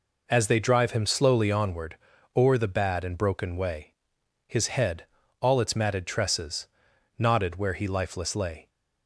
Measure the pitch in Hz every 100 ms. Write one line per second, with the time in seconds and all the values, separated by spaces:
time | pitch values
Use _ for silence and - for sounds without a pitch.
0 | _ _ _ 123 107 113 104 123 120 117
1 | 104 - 135 123 104 104 104 85 80 -
2 | _ _ _ - 131 131 110 104 98 90
3 | 90 90 104 92 95 87 92 78 - _
4 | _ _ _ _ _ 120 - - 107 85
5 | - _ _ _ 123 135 110 110 107 98
6 | 87 - 101 - 78 - - _ _ _
7 | _ - 117 117 92 87 98 90 101 95
8 | 90 - 85 107 90 80 _ _ _ _